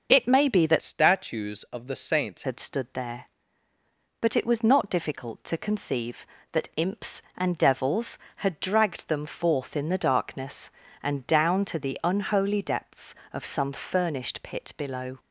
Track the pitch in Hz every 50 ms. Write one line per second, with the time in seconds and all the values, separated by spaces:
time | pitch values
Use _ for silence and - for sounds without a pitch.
0 | _ _ 269 277 - 240 254 269 294 277 - 185 160 151 160 - - - - -
1 | 151 165 190 - - - - 110 104 104 104 - - _ - 120 120 127 131 -
2 | - - 165 151 127 104 90 - - 131 127 - - - - 143 127 _ _ 131
3 | 123 120 120 127 - _ _ _ _ _ _ _ _ _ _ _ _ _ _ _
4 | _ _ _ _ - 233 - 254 - 233 240 214 - 220 262 277 - - - 175
5 | - - 143 - - 117 - _ _ - 165 - - - 214 202 - - 139 123
6 | 117 117 120 - - _ - - _ _ - 156 - - _ - 165 185 208 _
7 | - - - - _ - _ - 226 180 175 - 165 139 131 - 135 135 165 220
8 | 233 - - - - - _ - - 196 160 _ - 185 196 220 220 196 156 -
9 | - - 156 147 151 147 - - - 170 156 135 - - - 147 143 156 185 185
10 | - 147 131 120 - - - 135 131 131 - - - - _ - - - - -
11 | - 143 143 139 127 - 160 151 156 170 180 196 202 - - 156 131 135 139 -
12 | - 175 190 202 196 - 214 196 196 202 208 208 196 - 131 - - _ - -
13 | - - - - - - - 139 - - - - 139 139 139 - - - - 185
14 | 180 170 151 131 123 - - - - - - - _ - - - 143 135 131 127
15 | 127 127 131 - _ _